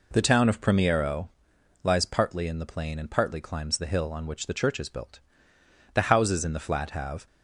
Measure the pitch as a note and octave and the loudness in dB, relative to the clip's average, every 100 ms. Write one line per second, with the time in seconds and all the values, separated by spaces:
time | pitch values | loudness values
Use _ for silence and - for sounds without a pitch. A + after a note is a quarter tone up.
0 | _ A#2 G#2+ B2 A#2+ G#2 - G2 F2+ E2 | _ 0 4 6 4 2 2 4 4 2
1 | C#2+ D2 F2+ _ _ _ _ _ F#2 F2+ | 0 -4 -8 _ _ _ _ _ 0 2
2 | - - A2 E2+ E2+ E2 D#2+ - D#2+ D#2 | 2 0 0 -2 -4 -4 -6 -6 -6 -6
3 | D#2 - A2 D#2 - D#2 D2+ - E2 F2+ | -4 -2 -2 -4 -8 -8 -4 -4 -2 -2
4 | D#2 D#2 D#2 D2+ - - C3 - - B1+ | -2 -6 -8 -8 -6 -2 -2 -2 -10 -10
5 | - - _ _ _ _ _ _ _ - | -12 -18 _ _ _ _ _ _ _ -2
6 | - A2+ G#2+ F2+ E2+ D#2 - D2 C#2+ D#2+ | 4 4 6 0 -2 -4 -4 -4 -4 -8
7 | C#2 D#2 - _ | -8 -10 -14 _